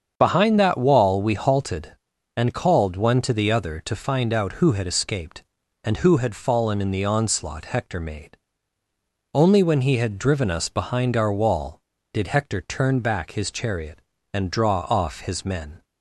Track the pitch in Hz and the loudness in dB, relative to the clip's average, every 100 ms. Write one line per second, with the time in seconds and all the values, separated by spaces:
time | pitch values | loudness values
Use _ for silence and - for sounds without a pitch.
0 | _ _ 120 160 220 214 190 - 127 135 | _ _ 2 4 4 4 2 2 4 4
1 | 98 98 104 104 - 135 - 90 - _ | 4 2 0 0 2 0 -2 -8 -8 _
2 | _ _ _ - 120 - 190 156 101 92 | _ _ _ -2 -2 0 2 4 2 0
3 | 113 123 - 107 104 110 87 78 - 107 | 2 2 0 0 0 0 -2 -10 -8 -6
4 | - 131 117 113 95 - 175 101 92 - | -4 -2 0 0 -2 2 2 2 -2 -4
5 | - 104 78 - _ _ _ _ - 113 | -4 -8 -8 -18 _ _ _ _ -4 2
6 | 180 156 120 101 - 120 113 104 98 95 | 4 4 0 -4 -2 0 0 -2 -2 -2
7 | 101 110 110 - 87 80 - 123 - 90 | 0 0 0 -2 -6 -12 -6 -6 -6 -8
8 | 82 76 - _ _ _ _ _ _ _ | -8 -10 -16 _ _ _ _ _ _ _
9 | _ _ _ 135 175 208 170 151 131 123 | _ _ _ 2 6 6 4 2 2 0
10 | 120 98 131 143 113 82 - - 95 123 | 0 -2 0 0 0 -2 -4 -4 -4 -2
11 | 123 117 107 101 110 82 69 - _ _ | 0 0 0 0 0 0 -4 -12 _ _
12 | _ 113 98 143 - 98 - - 131 131 | _ -6 -2 -2 -2 -8 -8 -2 0 0
13 | 113 101 78 - 101 - 120 90 78 - | 0 -4 -6 -6 -6 -6 -6 -6 -8 -16
14 | _ _ _ 101 92 113 110 95 - 110 | _ _ _ -4 -2 0 2 0 0 0
15 | 82 - - 87 98 90 76 82 _ _ | 0 -6 -8 -6 -6 -6 -8 -18 _ _